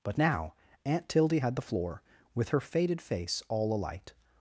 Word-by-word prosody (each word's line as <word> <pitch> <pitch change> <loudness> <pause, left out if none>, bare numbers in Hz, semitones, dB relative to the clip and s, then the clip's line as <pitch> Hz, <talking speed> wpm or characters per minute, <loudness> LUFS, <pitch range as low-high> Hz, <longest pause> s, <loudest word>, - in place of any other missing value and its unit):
But 100 +8 -3
now 150 - +3 0.3
Aunt 165 +4 0
Tildy 160 0 +5
had 125 -4 +1
the - - -2
floor, 85 -1 -3 0.3
with 120 - 0
her 145 -2 +3
faded 170 +4 +1
face 85 -2 -2
all 110 0 +1
alight. 100 -3 -5
125 Hz, 175 wpm, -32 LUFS, 100-160 Hz, 0.3 s, Tildy